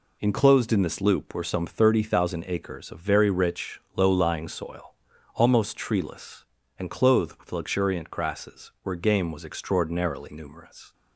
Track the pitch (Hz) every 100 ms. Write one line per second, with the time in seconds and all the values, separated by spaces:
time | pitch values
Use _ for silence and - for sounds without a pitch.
0 | _ _ 104 101 135 135 117 107 87 -
1 | 101 90 - - 85 87 85 - 110 110
2 | 107 98 98 85 87 87 - 67 - 87
3 | 90 101 104 90 90 85 - - _ -
4 | 95 92 85 82 82 - - - - _
5 | _ _ _ - 120 123 101 - - 104
6 | 76 - - - _ _ _ _ 92 -
7 | 127 120 85 - - 87 82 - 98 90
8 | 82 - 80 76 - - - _ 95 87
9 | 107 104 85 78 80 - - 95 82 87
10 | 87 69 73 76 73 80 82 - - _
11 | _